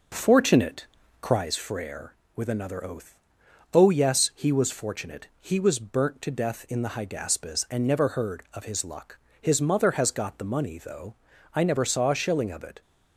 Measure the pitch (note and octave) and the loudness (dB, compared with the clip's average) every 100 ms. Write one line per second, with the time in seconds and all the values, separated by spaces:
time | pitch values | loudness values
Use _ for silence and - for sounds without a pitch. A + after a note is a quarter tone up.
0 | _ - - C4 C4 C#3 E2 - - _ | _ -2 6 6 8 6 4 -8 -20 _
1 | _ _ - A2 E2 - - F#2 D#2 C#2+ | _ _ 0 0 0 -6 -6 -8 -8 -10
2 | - _ _ - A#2 G#2+ F#2+ F#2 F2+ E2+ | -14 _ _ -8 -4 -4 -4 -8 -8 -12
3 | - _ _ _ _ - _ E3+ G3 D3+ | -16 _ _ _ _ -20 _ 6 6 6
4 | C3+ B2+ - - D3 C#3 B2 - G#2+ F#2+ | 2 2 0 0 0 2 0 -4 -8 -8
5 | - - - _ - F#3+ F#3+ B2+ G#2+ C3 | -10 -14 -18 _ -4 2 2 0 -2 0
6 | C#3+ - - B2+ A#2 G#2+ - A#2+ A#2 A#2 | 0 -2 -8 -4 -4 -6 -6 -4 -4 -6
7 | G2+ - - - E2 D#2 - B2 B2 D3 | -8 -10 -4 -4 -4 -6 -4 -2 0 2
8 | C#3 - A2 F2 _ - - G2+ F2+ D2+ | 0 0 -6 -6 _ -14 -8 -8 -8 -12
9 | - - _ _ - C#3+ D3 G#3 G#3 C3+ | -16 -20 _ _ 0 2 2 2 2 2
10 | B2 - G2 - G2 C3 A#2+ D#2+ - D2 | -2 -2 -6 -8 -6 -4 -6 -8 -14 -14
11 | F#2 - _ - - D3+ F3 C3+ B2 B2+ | -14 -16 _ -20 -6 -2 0 0 0 2
12 | B2+ D3 - D#3+ A2 D#2+ D#2+ - _ _ | 2 0 0 0 -2 -6 -14 -18 _ _
13 | _ | _